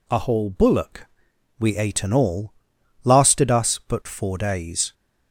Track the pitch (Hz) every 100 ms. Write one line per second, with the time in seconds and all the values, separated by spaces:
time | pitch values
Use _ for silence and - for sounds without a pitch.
0 | _ 117 - 113 104 95 247 120 - -
1 | - _ _ _ _ _ 110 104 107 -
2 | 95 131 110 90 104 _ _ _ _ _
3 | 123 135 135 - 127 120 110 - _ 117
4 | - - 98 92 104 95 85 82 - _
5 | _ _ _